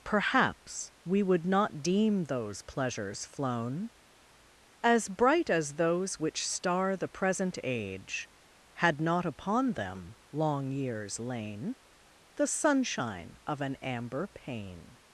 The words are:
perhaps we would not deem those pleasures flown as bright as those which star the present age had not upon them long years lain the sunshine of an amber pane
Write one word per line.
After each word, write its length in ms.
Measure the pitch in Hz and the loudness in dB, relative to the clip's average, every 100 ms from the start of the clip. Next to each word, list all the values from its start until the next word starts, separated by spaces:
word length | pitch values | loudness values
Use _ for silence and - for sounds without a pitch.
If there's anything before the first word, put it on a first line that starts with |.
perhaps 880 | - 214 - 262 151 - - - - - | 0 0 4 4 4 0 -12 -12 -14 -12
we 160 | 170 196 | 0 2
would 240 | 190 185 | 4 4
not 360 | 170 190 214 151 | 4 2 2 -2
deem 440 | 151 190 220 202 | 0 4 4 2
those 360 | 160 131 107 98 | 0 -2 -4 -8
pleasures 640 | - - 131 - 101 101 | -8 -2 -2 -2 -6 -8
flown 680 | - - 135 120 117 143 226 - - - - - - - - - | -10 -4 -2 -2 -4 -4 -8 -12 -20 -20 -20 -20 -20 -20 -20 2
as 280 | - 233 208 | 6 6 4
bright 400 | 185 247 339 320 | 4 6 6 4
as 260 | 170 143 | 2 2
those 440 | 147 165 175 190 - | 2 2 2 0 -2
which 280 | 156 - - | -4 -2 -6
star 480 | - 185 180 190 190 | -2 0 2 2 0
the 100 | - | -4
present 520 | - 190 190 185 - | 0 0 2 0 -2
age 640 | 131 123 98 95 95 - - - - - - | -2 -2 -4 -8 -8 -8 -8 -18 -20 -20 -20
had 260 | - 170 147 | 2 2 4
not 260 | 160 175 | 0 2
upon 480 | 170 - - 220 262 | -2 -4 -2 0 0
them 420 | 139 95 92 85 - - | -2 -6 -6 -12 -16 -10
long 400 | 143 156 139 135 | -2 0 0 -2
years 480 | 139 131 110 101 - | -2 -2 -4 -6 -6
lain 560 | 120 120 107 104 165 262 - - - - - | -6 -6 -6 -6 -8 -8 -16 -20 -20 -20 -16
the 120 | - 285 | -2 0
sunshine 880 | - 302 269 247 - 120 92 82 - | 2 4 4 2 -2 -4 -6 -12 -12
of 160 | - 143 | -6 -4
an 140 | 139 135 | -4 -4
amber 480 | 131 120 117 131 196 | -6 -6 -4 -6 -8
pane 680 | - - 120 98 87 80 - - | -10 -10 -8 -10 -12 -16 -20 -20